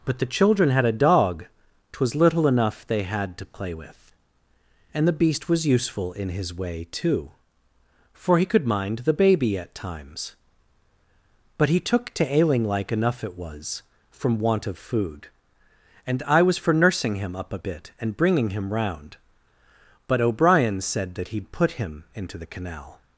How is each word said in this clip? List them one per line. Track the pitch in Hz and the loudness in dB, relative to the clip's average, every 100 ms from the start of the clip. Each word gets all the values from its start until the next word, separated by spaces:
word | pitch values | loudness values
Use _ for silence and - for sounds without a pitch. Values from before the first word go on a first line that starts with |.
But | - 127 | -6 -4
the | |
children | 127 - 202 208 160 | -4 2 4 4 4
had | 131 | 4
a | 120 | 2
dog, | 110 143 175 98 82 - _ _ _ _ | 4 6 6 4 -2 -12 _ _ _ _
'twas | - 127 | -4 -2
little | 143 165 165 151 | 4 2 4 2
enough | 123 113 - | 2 0 -4
they | - 110 | -4 -4
had | 95 104 98 87 | -2 -4 -6 -8
to | |
play | 95 - 95 | -16 -10 -8
with, | 80 76 - _ _ _ _ _ _ _ _ _ | -8 -14 -20 _ _ _ _ _ _ _ _ _
and | 151 160 | 0 0
the | 156 | 2
beast | 165 147 - | 0 0 0
was | 170 156 | 0 4
useful | 127 - - 90 | 2 0 -6 -6
in | 90 95 | -4 -6
his | 92 90 | -4 -8
way | 87 90 82 82 | -6 -6 -6 -8
too, | - 170 117 71 _ _ _ _ _ _ _ _ | -6 -2 -2 -4 _ _ _ _ _ _ _ _
for | _ - 170 | _ 2 2
he | 185 | 4
could | 220 127 | 2 2
mind | 101 98 117 | 0 -2 -2
the | 143 | -2
baby | 151 196 180 123 95 | 4 4 4 2 -2
at | 85 | -8
times; | - 95 80 71 78 - _ _ _ _ _ _ _ _ _ _ _ _ - | -10 -8 -8 -12 -14 -14 _ _ _ _ _ _ _ _ _ _ _ _ -2
but | 147 | 2
he | 170 | 2
took | - 240 240 | 2 -2 -2
to | - 139 | -2 2
ailing | 143 165 127 | 4 4 2
like | 110 101 98 | 2 -2 -2
enough | 110 117 123 | 0 0 -2
it | 104 90 | -10 -8
was | 82 76 76 - _ _ _ | -10 -10 -12 -12 _ _ _
from | _ 131 113 | _ -2 0
want | 113 110 - | 0 0 -4
of | 90 | -10
food, | - 117 92 73 - _ _ _ _ _ _ _ - | -4 -2 -2 -8 -20 _ _ _ _ _ _ _ -6
and | 127 | -6
I | 143 156 | 2 4
was | 180 175 | 4 2
for | - | 0
nursing | 160 175 - 123 101 | 4 4 2 -2 -2
him | 98 92 | -4 -6
up | - | -6
a | 95 | -6
bit | - 76 - _ | -6 -10 -14 _
and | 113 101 | -6 0
bringing | 175 170 110 | 2 2 0
him | 101 98 | -2 -4
round, | 110 107 78 76 - _ _ _ _ _ _ _ _ - | -2 -2 -6 -14 -20 _ _ _ _ _ _ _ _ -2
but | 123 | 2
O'Brien | 117 113 165 180 117 98 | 2 4 4 6 2 -2
said | - 110 95 | -4 -4 -6
that | 90 90 | -6 -6
he'd | 107 95 | -8 -10
put | - 170 | -2 -2
him | - 92 76 - | 0 -8 -8 -14
into | - 92 85 | -12 -10 -10
the | 85 | -12
canal. | - 90 80 67 - _ | -12 -10 -12 -16 -20 _